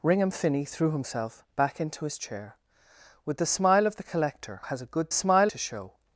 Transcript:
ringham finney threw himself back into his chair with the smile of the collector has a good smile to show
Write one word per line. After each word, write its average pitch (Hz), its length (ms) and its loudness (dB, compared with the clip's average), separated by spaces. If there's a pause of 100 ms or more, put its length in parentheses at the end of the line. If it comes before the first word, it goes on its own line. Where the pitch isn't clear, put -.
ringham 190 280 4
finney 143 340 0
threw 160 260 0
himself 127 540 -4 (120)
back 139 240 0
into 156 240 -6
his 151 120 -8
chair 107 400 -12 (680)
with 151 140 -4
the 170 80 0
smile 190 380 4
of 208 120 0
the - 80 -14
collector 147 560 -4
has 131 200 -6
a - 120 -14
good 160 180 -2
smile 190 380 6
to 208 100 -4
show 98 380 -10 (200)